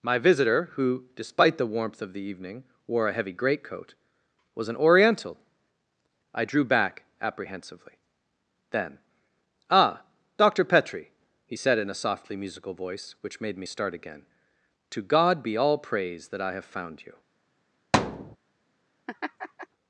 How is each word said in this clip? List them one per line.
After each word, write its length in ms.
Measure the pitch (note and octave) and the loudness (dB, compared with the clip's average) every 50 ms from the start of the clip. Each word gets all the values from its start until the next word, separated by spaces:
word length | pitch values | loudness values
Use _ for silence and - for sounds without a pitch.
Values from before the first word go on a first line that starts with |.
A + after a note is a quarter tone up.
| - | 0
My 140 | A#2+ B2 | 0 0
visitor, 540 | B2 A#2+ F3+ F3 C3+ C3+ A2+ A#2 D3 F3 E3 - | 4 6 4 6 6 4 2 2 2 0 -4 -4
who, 300 | C#3+ C3+ B2+ B2+ B2+ B2+ _ _ | 0 0 0 0 -2 -6 _ _
despite 440 | - A2 - _ - E3+ E3 - - | -14 -14 -6 _ 4 4 4 4 2
the 80 | C3 | -4
warmth 340 | A2+ G#2+ A#2 A2+ G#2+ - - | -2 -2 -4 -4 -4 -6 -10
of 120 | A2+ F#2+ F#2 | -12 -10 -10
the 80 | G2+ | -10
evening, 420 | G2 G2+ G2 F2+ F#2 F2+ G#2 B2+ C3 _ _ _ _ | -10 -10 -10 -10 -12 -14 -14 -14 -16 _ _ _ _
wore 200 | - A#2 A#2 A2 | -4 -2 0 0
a 60 | G#2 F#2+ | 0 -2
heavy 200 | A2+ G#2 G2 F2+ | -2 -4 -6 -6
greatcoat, 600 | - B2 C3 D3 D3+ - - F#2 F2+ - - - _ _ _ _ _ _ _ _ _ _ _ _ | -2 -2 -2 -2 -2 -4 -12 -12 -14 -14 -18 -20 _ _ _ _ _ _ _ _ _ _ _ _
was 120 | A2+ A2+ | -8 -6
an 80 | G#2 A#2 | -6 -2
Oriental! 640 | B2 D3+ D#3+ E3+ F#3 G#3 A3+ A3+ - - F#2 E2+ _ _ _ _ _ _ _ _ _ _ _ _ _ _ _ _ _ _ _ - | 2 6 6 8 8 8 6 4 0 -6 -14 -14 _ _ _ _ _ _ _ _ _ _ _ _ _ _ _ _ _ _ _ -4
I 100 | A#2 A#2 | -4 -4
drew 220 | G#2 - D3 C#3 | 0 0 0 2
back, 380 | A2 B2+ A#2 G2+ F#2 - - _ _ _ _ | 4 4 4 4 2 -2 -10 _ _ _ _
apprehensively; 800 | G#2+ A2 - - G2 F#2+ F#2+ F2 - - F2+ F2 _ - _ _ _ _ _ _ _ _ _ _ _ _ _ _ _ _ | -6 -6 -6 -6 -10 -10 -10 -14 -14 -16 -20 -20 _ -20 _ _ _ _ _ _ _ _ _ _ _ _ _ _ _ _
then: 260 | - A2 F#2 D2+ C#2 _ _ _ _ _ _ _ _ _ _ _ _ _ _ - | -4 -4 -4 -4 -10 _ _ _ _ _ _ _ _ _ _ _ _ _ _ 2
"Ah! 320 | F3 F#3+ E3 G#2+ E2 - _ _ _ _ _ _ _ | 4 4 4 4 0 -8 _ _ _ _ _ _ _
Doctor 280 | - G#3 G#3 G#3 - E3+ | 4 4 4 4 2 2
Petrie!" 460 | - F3 D#3+ - - - E2+ - _ _ _ _ _ _ _ _ | 6 6 4 4 2 -10 -12 -14 _ _ _ _ _ _ _ _
he 100 | _ A#2 | _ -12
said 260 | G#2+ - C3+ B2 A2 | -2 2 2 2 2
in 100 | G#2 G2 | 0 -4
a 120 | F#2+ - | -6 -4
softly 360 | - A2+ G2+ - - - G#2+ | -4 -4 -4 -4 -8 -12 -10
musical 380 | G2 G2 F#2+ F2+ F#2+ - G2 F2+ | -8 -8 -10 -10 -10 -12 -12 -10
voice 420 | F2 F#2 F2+ F#2 G2 - - - _ | -8 -8 -10 -10 -10 -14 -18 -18 _
which 220 | - G2+ - - | -14 -14 -10 -8
made 160 | A2+ G#2+ F#2+ | -8 -8 -8
me 100 | F#2 F#2 | -8 -10
start 300 | - - - G#2+ F#2+ E2+ | -12 -6 -6 -6 -6 -6
again, 320 | E2 - E2 D2+ D2 D2 _ _ _ _ _ _ _ _ _ _ _ _ _ | -10 -14 -16 -16 -18 _ _ _ _ _ _ _ _ _ _ _ _ _ _
"to 100 | - B2+ | -10 -10
God 420 | G2+ G2 D3 D#3+ E3+ F3 F#3 D#3 | -2 2 2 4 4 4 2 0
be 140 | A#2 A#2 G#2+ | -2 -4 -2
all 220 | A2 C3+ D3 D3 C#3+ | 0 2 2 0 0
praise 500 | - - A#2+ G#2 F#2+ F2+ F2 E2 - - | -2 -4 -4 -2 -2 -4 -6 -10 -12 -12
that 140 | - F#2+ | -8 -6
I 100 | F#2+ F#2+ | -6 -6
have 140 | F#2 F#2+ - | -6 -8 -12
found 400 | - - F#2+ F2 E2 D#2 - - | -10 -12 -10 -10 -10 -14 -16 -20
you!" 80 | - - _ _ _ _ _ _ _ _ _ _ _ _ _ _ _ - - - - - - - - - _ _ _ _ _ _ _ _ _ _ _ _ _ _ - - _ - D4+ _ _ - - _ - - _ _ _ _ | -20 -20 _ _ _ _ _ _ _ _ _ _ _ _ _ _ _ 2 2 2 -2 -10 -12 -14 -16 -20 _ _ _ _ _ _ _ _ _ _ _ _ _ _ -14 -12 _ -12 -12 _ _ -18 -18 _ -20 -20 _ _ _ _